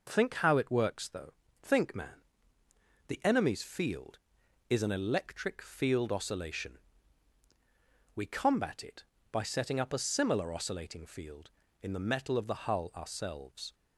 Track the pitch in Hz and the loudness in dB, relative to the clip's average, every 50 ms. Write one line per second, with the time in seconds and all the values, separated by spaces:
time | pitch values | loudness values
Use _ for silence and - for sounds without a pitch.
0 | _ - - 208 233 254 - - - 165 151 135 117 - 123 120 113 101 - - | _ 0 4 4 4 4 2 4 6 6 6 6 4 4 4 4 4 2 0 -4
1 | - - - 90 69 - _ _ _ _ _ _ - - 277 262 165 - - 98 | -12 -10 -8 -10 -12 -12 _ _ _ _ _ _ 2 4 4 4 4 2 -4 -10
2 | 78 - - - _ _ _ _ _ _ _ _ _ _ _ _ _ _ _ _ | -10 -10 -14 -20 _ _ _ _ _ _ _ _ _ _ _ _ _ _ _ _
3 | _ - 127 - - 190 240 254 208 135 101 - - - - - 180 127 85 67 | _ -8 -8 0 2 4 4 6 4 4 2 0 -6 -10 -4 -2 -2 -2 -2 -4
4 | - - - _ _ _ _ _ _ _ _ _ _ _ 123 113 107 104 98 95 | -8 -14 -18 _ _ _ _ _ _ _ _ _ _ _ 2 2 4 2 2 0
5 | 95 104 135 185 - - - - - 196 - - - - - - 139 131 131 123 | 0 2 0 0 0 -4 -12 -6 -6 -6 -6 -6 -18 -16 -4 0 2 4 4 2
6 | 120 107 104 98 - - 110 92 85 80 - - - - - - _ _ _ _ | 2 0 0 -2 -2 -4 -4 -4 -4 -6 -6 -8 -8 -10 -12 -18 _ _ _ _
7 | _ _ _ _ _ _ _ _ _ _ _ _ _ _ _ _ _ _ _ _ | _ _ _ _ _ _ _ _ _ _ _ _ _ _ _ _ _ _ _ _
8 | _ _ _ 107 104 - - - - 277 277 208 101 82 - - - - _ - | _ _ _ -6 -4 -4 -4 2 4 4 4 4 0 -2 -4 -10 -14 -14 _ -18
9 | - _ _ _ _ _ - 110 104 - - 135 127 - 135 131 131 - - 135 | -20 _ _ _ _ _ -2 -2 -2 0 -2 -2 -2 0 0 -2 0 0 -2 -2
10 | - - - - 285 247 143 104 85 85 82 85 - - 98 87 82 - - 87 | -2 -2 0 2 2 4 2 2 2 -2 -4 -4 -4 -4 -4 -6 -6 -8 -10 -14
11 | 78 - - - 80 76 73 73 76 - _ _ _ _ _ _ - 98 95 92 | -14 -12 -10 -10 -10 -10 -12 -14 -16 -20 _ _ _ _ _ _ -6 -4 -4 -2
12 | 95 107 131 131 - - 131 120 107 110 107 - - - 107 92 85 85 - 85 | 0 0 0 0 0 0 0 0 0 -2 -6 -4 0 0 0 0 -2 -6 -10 -10
13 | 85 - - - 107 92 80 71 67 64 _ - - - _ _ _ _ _ | -10 -10 -8 -6 -6 -6 -6 -8 -12 -14 _ -14 -14 -14 _ _ _ _ _